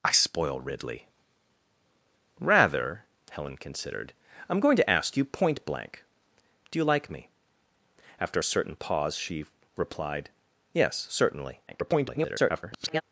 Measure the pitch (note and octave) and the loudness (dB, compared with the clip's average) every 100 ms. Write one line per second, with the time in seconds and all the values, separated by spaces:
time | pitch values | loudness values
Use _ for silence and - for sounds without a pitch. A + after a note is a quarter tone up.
0 | - - - E2+ D2+ C2 C2 C2+ B1 A1+ | 2 2 2 0 0 0 -6 -8 -8 -10
1 | - _ _ _ _ _ _ _ _ _ | -14 _ _ _ _ _ _ _ _ _
2 | _ _ _ _ E3 G3+ G2+ C#2 B1+ G2+ | _ _ _ _ 4 6 6 4 -4 -8
3 | _ _ - - C#2+ C2+ D2 C#2 - G1+ | _ _ -14 -8 -8 -8 -10 -10 -8 -8
4 | - - _ - - F3+ C#4+ A#3+ - F2 | -10 -16 _ -20 -4 2 4 6 4 2
5 | - C#3 C3+ - F3 C#3+ - C2+ G1+ - | 2 -2 -2 0 0 0 -6 -8 -8 -16
6 | _ _ _ _ _ _ _ D#3+ D3+ D3 | _ _ _ _ _ _ _ 0 2 2
7 | - D#2 - _ _ _ _ _ _ _ | 0 -12 -14 _ _ _ _ _ _ _
8 | - - F2 F2 - G2 - D2+ - E2 | -20 -6 -2 0 2 0 -2 -8 -2 0
9 | D2+ - - D#2+ D2+ _ _ - E2+ - | 0 -2 -6 -6 -8 _ _ -6 -4 -4
10 | D2 D2 C#2+ _ _ _ _ E3+ F#2 - | -4 -6 -8 _ _ _ _ 0 2 0
11 | - - - D2 C2+ - - - - D#3 | -8 2 2 2 -10 -12 -18 -8 0 2
12 | C#3 - D#3 - C3+ - - - - D#3 | 0 -2 -4 2 2 0 -6 -10 -6 -6
13 | _ | _